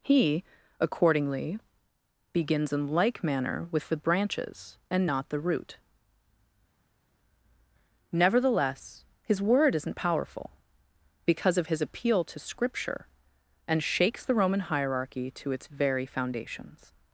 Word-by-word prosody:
He, 185 - +4 0.4
accordingly, 155 +1 +2 0.7
begins 155 -3 0
in 145 0 0
like 180 +10 +1
manner 140 +1 -1
with 155 -3 -2
the 160 - 0
branches, 175 +7 -2
and 185 0 +2
not 135 -3 -1
the 150 - -2
root. 175 +2 -3 2.3
Nevertheless, 180 - +2 0.2
his 200 -2 0
word 245 - +5
isn't 155 - -3
powerful, 175 -2 -2 0.7
because 175 +2 +3
of 175 -3 +1
his 160 -1 -2
appeal 210 +4 +1
to 155 - -12
Scripture, 245 - -4 0.6
and 160 -1 +1
shakes 180 +6 +2
the 255 - +2
Roman 195 -1 +3
hierarchy 130 -5 -2
to 140 - -6
its 130 - -6
very 140 -3 0
foundations. 125 -3 -7
160 Hz, 115 wpm, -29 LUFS, 140-185 Hz, 2.3 s, word